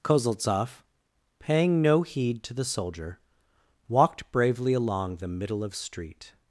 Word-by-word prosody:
Kozeltzoff, 125 - +1 0.6
paying 165 +2 +3
no 155 +1 +6
heed 130 -8 -3
to 120 - -10
the 135 +1 -3
soldier, 90 -7 -6 0.7
walked - - +3
bravely 125 +1 +2
along 95 -7 -2
the 95 +2 -9
middle 100 +4 -5
of 100 -2 -8
street. 85 -4 -10
120 Hz, 130 wpm, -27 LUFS, 95-135 Hz, 0.7 s, no